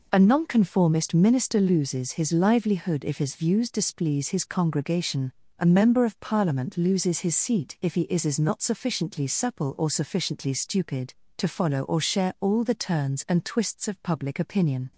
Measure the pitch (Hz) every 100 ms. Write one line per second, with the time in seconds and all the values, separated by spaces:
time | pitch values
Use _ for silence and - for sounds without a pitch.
0 | _ 196 196 285 320 233 190 196 170 160
1 | - 165 202 254 - 214 190 170 139 131
2 | 127 - 156 165 190 233 214 185 180 147
3 | - 147 143 - 165 202 240 - - -
4 | 160 143 139 185 - - 165 151 143 170
5 | - 139 131 - - - 175 185 226 240
6 | 240 - - 214 185 135 127 - 175 190
7 | 180 160 175 160 - 226 127 - 175 175
8 | - 180 156 143 151 - - 220 254 -
9 | 165 - 139 - 247 - 139 - - -
10 | 143 190 - - 139 131 - 196 175 135
11 | 127 - - - - - 175 135 - 165
12 | - 202 185 - 196 220 233 226 - 165
13 | 139 135 - 175 - 233 202 - - 196
14 | - 156 139 - 170 202 165 131 131